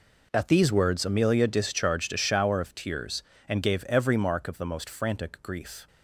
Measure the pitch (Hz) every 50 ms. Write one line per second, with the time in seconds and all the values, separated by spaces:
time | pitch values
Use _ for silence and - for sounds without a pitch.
0 | _ _ _ _ _ _ - 110 98 - 160 185 190 135 107 101 92 90 92 87
1 | - 95 98 107 113 110 117 117 120 113 107 104 101 - - - - 87 82 85
2 | - - 87 85 - - 110 98 98 101 101 95 87 - _ - - 98 80 69
3 | 57 52 - - _ _ _ - _ - 104 104 92 104 98 92 - - 120 131
4 | 123 131 123 113 101 92 85 87 - - 82 - 87 87 85 80 - - - -
5 | 113 110 107 - 87 80 - - - - 92 85 - - - - - _ _ _